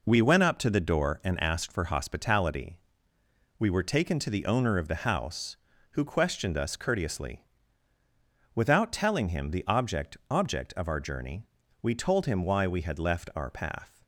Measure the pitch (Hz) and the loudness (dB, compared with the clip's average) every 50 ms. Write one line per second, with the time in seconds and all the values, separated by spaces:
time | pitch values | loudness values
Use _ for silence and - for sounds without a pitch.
0 | _ 107 113 117 110 127 151 190 190 170 - - - 120 101 104 82 85 85 76 | _ 6 6 6 8 8 6 6 6 4 2 2 0 2 2 2 2 4 2 2
1 | 71 71 78 - - 95 90 - - 80 82 82 - - - - 85 - 78 69 | 2 0 -2 0 0 -2 0 0 0 -2 -2 -2 -4 -6 -4 -4 -2 0 -2 -2
2 | - - - - - - 107 104 90 80 71 69 55 - 87 - _ _ _ _ | -2 -4 -8 -6 -2 0 2 2 2 0 -2 -4 -8 -10 -14 -18 _ _ _ _
3 | _ _ _ _ _ _ _ _ _ _ _ _ 113 104 87 95 92 - - 147 | _ _ _ _ _ _ _ _ _ _ _ _ 0 2 2 2 0 2 0 0
4 | 170 - 175 143 - - 107 101 71 - 110 131 127 117 104 90 82 78 87 - | 0 2 -2 -2 -2 -2 -2 -2 0 2 2 2 2 2 2 0 0 -2 -6 -4
5 | - 123 101 69 60 71 - - - - - _ _ _ _ _ _ _ - - | -2 -2 -2 -2 -4 -6 -10 -10 -12 -12 -14 _ _ _ _ _ _ _ -4 -4
6 | 147 143 - 170 165 180 - - - 98 78 71 71 - - - - - 120 104 | -4 0 2 0 0 0 0 -4 -4 -2 0 0 -2 -2 -6 -6 -2 -2 -2 0
7 | 80 76 - - 73 62 58 - _ _ _ _ _ _ _ _ _ _ _ _ | -2 -4 -6 -8 -8 -10 -10 -12 _ _ _ _ _ _ _ _ _ _ _ _
8 | _ _ _ _ _ _ _ _ _ _ _ 117 113 - 143 185 226 - - - | _ _ _ _ _ _ _ _ _ _ _ 0 4 6 6 4 4 0 -2 0
9 | 208 208 208 165 110 85 87 71 69 73 76 90 - - 107 123 127 104 - 73 | 0 2 2 2 0 0 0 -2 -2 -2 -2 -2 0 2 0 0 0 0 -4 -4
10 | 71 - - - _ _ 135 180 202 - - 65 64 - - 92 87 82 78 76 | -4 -6 -14 -20 _ _ 0 0 0 0 -4 -6 -6 -6 -8 -6 -4 -2 -4 -4
11 | 69 - 69 64 62 65 71 95 - _ _ _ _ _ _ _ - 117 117 120 | -4 -6 -6 -6 -6 -8 -10 -10 -12 _ _ _ _ _ _ _ -2 -2 -2 -2
12 | - 180 190 196 185 - 107 92 87 90 98 101 98 92 87 90 78 85 76 78 | 0 0 0 2 2 0 0 0 0 0 0 0 0 0 0 -2 -2 -4 -4 -2
13 | 82 85 85 85 - - - 78 71 - - - - - - - - - _ _ | 0 -2 -2 -2 -4 -10 -8 -8 -8 -8 -8 -8 -8 -8 -8 -10 -14 -20 _ _
14 | _ | _